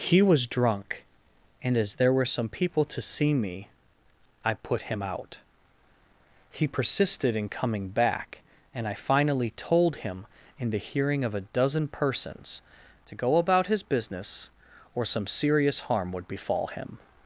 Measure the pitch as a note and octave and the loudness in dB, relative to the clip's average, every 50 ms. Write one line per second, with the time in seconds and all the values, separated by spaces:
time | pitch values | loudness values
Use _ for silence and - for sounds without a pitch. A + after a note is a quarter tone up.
0 | - - E3+ F#3 G3+ G3 E3+ C#3 B2 - - B2+ B2 A#2+ G#2 G2 G2 _ - - | 2 4 6 6 8 6 6 4 4 0 0 2 2 2 2 0 -4 _ -12 -12
1 | - _ _ _ _ _ _ _ _ _ _ _ - B2+ B2 A#2 G#2+ G2 - - | -12 _ _ _ _ _ _ _ _ _ _ _ -2 0 2 2 0 0 2 2
2 | B2+ B2+ C3 C3 B2+ - - - A#2 A2 - - F3+ F3 - D#3 D3 - - B2 | 4 4 4 4 2 0 0 -2 -2 -4 -2 -2 -2 0 2 0 0 0 -2 -2
3 | - - - - D3 D3 D3+ C3+ G#2+ F#2 F2+ F#2+ G2 - _ _ _ _ _ _ | 0 0 2 2 2 2 2 2 0 -2 -6 -8 -12 -16 _ _ _ _ _ _
4 | _ _ _ _ _ _ _ _ - A2+ A2 - - - B2 A2 - - A2+ G#2 | _ _ _ _ _ _ _ _ -2 -2 -2 -2 -2 -2 -2 -2 -2 -4 -4 -4
5 | G2 F#2+ F2+ - - _ - - _ _ _ _ _ _ _ _ _ _ _ _ | -4 -6 -6 -8 -10 _ -18 -20 _ _ _ _ _ _ _ _ _ _ _ _
6 | _ _ _ _ _ _ _ _ _ _ - - D#3+ D3 - - B2 - - - | _ _ _ _ _ _ _ _ _ _ -4 -2 -2 -2 0 -2 0 0 2 2
7 | G3+ F#3+ - - - B2+ A2 A2 G#2 G2+ - - - A#2+ A2 G2+ G2 F#2+ G2+ B2 | 4 2 2 2 2 0 0 0 -2 -4 -4 -4 -2 -2 -2 -2 -4 -2 2 2
8 | A#2+ A2+ - - - _ - - _ _ _ _ _ _ - B2+ A2+ G#2+ G2+ - | 2 2 2 -2 -8 _ -16 -20 _ _ _ _ _ _ -8 -6 -6 -6 -6 -6
9 | - - C3+ C#3+ D3 D3+ C#3+ B2+ B2 A2 - - - - E3+ E3+ F3 E3+ - - | 0 2 2 4 4 2 2 0 -2 -4 -4 -10 -2 2 4 4 4 2 0 -2
10 | - G#2+ F#2 F#2+ G#2 - _ - - - _ - B2+ A2+ G#2+ G2+ - - - C#3+ | -8 -8 -8 -8 -12 -16 _ -20 -20 -20 _ -6 -4 -2 -2 -2 -4 -4 -2 -2
11 | C#3 C#3+ D3 C#3+ C3 A2 G#2 G2+ F#2+ - - B2 B2+ C#3 D3 D#3 D3+ C#3 - - | 0 0 0 0 -2 -2 -2 -4 -6 -2 0 2 2 2 2 -2 -2 -4 -2 -2
12 | C#3+ C#3 B2 - - - - - - - - - _ _ - - - - - _ | -2 0 0 -2 -6 -6 -10 -12 -10 -10 -10 -10 _ _ -20 -20 -20 -20 -20 _
13 | _ - A2 G#2+ B2 B2 D3 E3+ E3 F#3 F#3 F#3 F3+ F#3 G#3+ G3+ - _ C#3+ A#2+ | _ -16 -8 -4 0 2 2 2 4 4 2 2 2 0 -2 -4 0 _ -2 -2
14 | A2 - - F2+ G#2 - - - - - _ _ _ - - - - - _ B2 | -2 -4 -8 -6 -6 -6 -6 -6 -8 -12 _ _ _ -20 -20 -20 -20 -10 _ -4
15 | A#2 - - A2+ G2+ - - - - D3 D3+ D3 C#3+ C#3+ C3+ - - - B2 G#2 | -2 -2 -2 -2 -2 0 0 2 2 2 2 4 2 2 0 0 -2 0 -2 -2
16 | F2+ F2+ F#2 F2+ F2+ - - F#2+ - - F#2 F2 - - - - - - - - | -2 -4 -6 -8 -8 -8 -10 -8 -4 -2 -2 -2 -2 -6 -8 -10 -10 -12 -14 -16
17 | - _ _ - _ | -20 _ _ -20 _